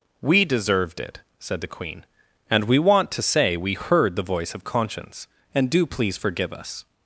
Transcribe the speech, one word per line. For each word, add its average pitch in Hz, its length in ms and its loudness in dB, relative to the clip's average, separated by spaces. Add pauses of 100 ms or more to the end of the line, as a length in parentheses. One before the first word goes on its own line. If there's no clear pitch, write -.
(200)
'We 185 240 4
deserved 101 540 0
it,' - 200 -10 (180)
said 90 240 -6
the - 60 -6
Queen, - 380 -12 (440)
'and 110 140 4
we 120 160 4
want 190 320 4
to - 100 -6
say 120 340 2
we 95 200 -2
heard 113 400 2
the 101 80 -2
voice 87 320 -4
of 98 80 -12
conscience, - 640 -6 (260)
and 131 160 2
do 170 160 4
please 107 320 -2
forgive 92 340 -2
us.' - 340 -14 (200)